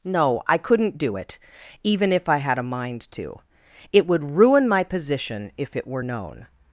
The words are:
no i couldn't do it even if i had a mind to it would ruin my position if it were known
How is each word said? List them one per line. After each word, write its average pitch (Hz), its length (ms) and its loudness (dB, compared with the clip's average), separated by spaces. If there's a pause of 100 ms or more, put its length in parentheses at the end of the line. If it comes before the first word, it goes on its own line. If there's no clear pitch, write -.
no 160 440 0
i 165 100 2
couldn't 214 400 2
do 131 180 -2
it - 220 -8 (460)
even 208 280 2
if 180 160 0
i 151 100 2
had 139 200 -2
a 127 60 -6
mind 123 480 -6
to 82 280 -10 (540)
it 202 140 6
would 156 240 0
ruin 254 360 6
my 196 160 2
position 139 760 -6
if - 180 -8
it - 120 -6
were 131 160 -6
known 120 460 -10 (260)